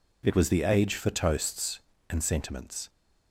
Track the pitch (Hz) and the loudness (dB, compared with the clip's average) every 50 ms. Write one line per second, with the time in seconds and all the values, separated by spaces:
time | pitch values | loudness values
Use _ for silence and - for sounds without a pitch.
0 | _ _ _ _ - 101 - 92 82 - 95 87 73 98 107 101 104 101 - - | _ _ _ _ -2 2 4 4 4 4 4 2 4 4 4 4 2 2 -2 -4
1 | - 104 - - - 82 76 - - - - - - - - - _ _ _ _ | -4 -4 -2 0 0 2 2 0 -2 -6 -6 -6 -8 -8 -8 -10 _ _ _ _
2 | _ _ 85 82 - - 87 76 - - 69 64 62 - - - - - _ _ | _ _ -4 -2 0 0 -2 -2 -2 -6 -10 -10 -10 -12 -12 -12 -12 -14 _ _
3 | _ _ _ _ _ _ | _ _ _ _ _ _